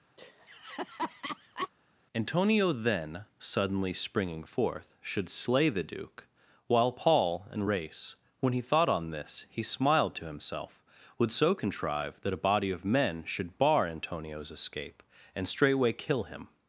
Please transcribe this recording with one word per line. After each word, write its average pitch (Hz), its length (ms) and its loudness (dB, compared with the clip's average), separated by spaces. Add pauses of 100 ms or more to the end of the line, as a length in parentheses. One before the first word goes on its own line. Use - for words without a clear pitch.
(2250)
Antonio 185 560 2
then, 104 540 -2 (120)
suddenly 95 560 0
springing 85 500 -2
forth, 80 600 -2
should - 260 -4
slay 131 400 2
the 98 160 0
Duke; - 440 -10 (400)
while 120 260 6
Paul 98 580 2
and 101 180 0
race 90 480 -4 (260)
when 127 120 2
he 123 80 0
thought 156 300 2
on 82 180 0
this, - 400 -10
he 113 140 -6
smiled 135 540 2
to 82 100 -10
himself - 560 -8 (340)
would 113 160 2
so 170 220 4
contrive 73 680 -4
that 98 120 -2
a 90 40 -2
body 98 320 2
of 90 160 -4
men 101 400 0
should - 320 -6
bar 139 300 4
Antonio's 78 640 -8
escape, 73 520 -8 (320)
and 98 140 -4
straightway 135 440 2
kill 127 320 -2
him. - 240 -14 (200)